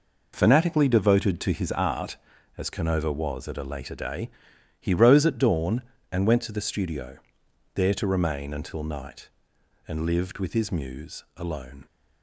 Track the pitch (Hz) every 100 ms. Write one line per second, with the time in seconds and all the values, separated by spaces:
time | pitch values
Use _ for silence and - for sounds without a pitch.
0 | _ _ _ - 101 143 165 156 143 117
1 | 98 98 101 85 - 87 87 - 92 67
2 | 90 - _ _ _ - 80 - 82 80
3 | 78 73 76 65 76 71 67 71 65 67
4 | 65 73 117 _ _ _ _ _ - 90
5 | 117 143 143 110 120 82 82 120 - _
6 | _ 92 98 120 - 104 - - 90 73
7 | 64 67 _ _ _ _ _ - 92 101
8 | 98 95 85 71 71 73 76 80 78 73
9 | 65 - - _ _ _ _ _ - 78
10 | 82 85 92 - 92 113 110 85 65 65
11 | 78 - _ - 85 76 64 69 - _
12 | _ _